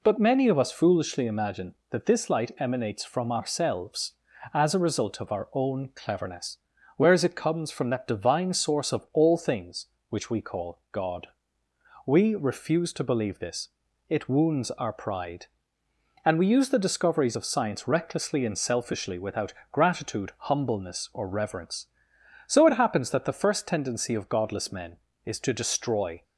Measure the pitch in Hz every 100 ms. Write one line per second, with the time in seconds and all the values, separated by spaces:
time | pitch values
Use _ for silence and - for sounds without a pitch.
0 | 214 214 214 262 254 151 123 - 170 175
1 | 147 - 117 107 104 92 92 _ _ 117
2 | - 226 - 131 117 - 131 127 110 98
3 | - - 117 117 - - 165 92 87 -
4 | - _ _ - - 147 151 190 170 139
5 | 107 - - 101 - 135 131 131 131 -
6 | - 101 98 87 - - _ _ - -
7 | 160 180 170 - 156 165 151 - 123 127
8 | - 110 120 151 185 180 - 147 - 120
9 | _ 160 160 165 - 117 87 - - _
10 | _ 107 - 113 - 98 87 - _ 107
11 | 92 87 - _ _ _ _ _ _ -
12 | - 151 220 208 151 - - 165 170 -
13 | 120 120 107 92 87 - - _ _ _
14 | _ 151 - 135 160 147 113 - 120 -
15 | - 95 87 87 - _ _ _ _ _
16 | _ _ 160 160 190 254 262 254 185 -
17 | 175 156 127 110 - - 110 98 - 160
18 | - 160 - 151 117 101 - 123 - -
19 | - 90 95 110 101 - _ - 170 170
20 | - 107 95 - - 147 127 107 95 -
21 | - - 98 101 104 90 82 - - _
22 | _ _ _ - - - 320 220 240 160
23 | 120 135 - - 202 202 - 165 135 113
24 | - 113 98 110 110 98 - 95 85 85
25 | _ _ - 113 - 120 113 - - 107
26 | 92 82 _